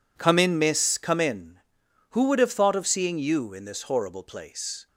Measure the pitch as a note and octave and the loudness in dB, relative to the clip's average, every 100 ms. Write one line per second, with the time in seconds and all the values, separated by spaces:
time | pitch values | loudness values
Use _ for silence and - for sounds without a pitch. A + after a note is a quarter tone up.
0 | _ _ E3+ E3+ F3+ E3 D#3 D3+ - - | _ _ 4 4 4 4 2 2 -2 -2
1 | - E3+ D#3 G#2 E2 F2 _ _ _ _ | -2 0 0 -2 -12 -20 _ _ _ _
2 | _ A3 C4+ C#4 A#3+ - G3+ F#3+ E3 G3 | _ 0 2 4 2 4 2 2 -2 -2
3 | F3+ E3+ C#3 D#3+ A2 F#2+ G2+ G2+ - C3 | -2 -2 0 0 -2 -10 -12 -12 -2 -2
4 | G2 F#2 F2+ G2 D#2 - - - - | -2 -10 -12 -14 -12 -12 -10 -12 -16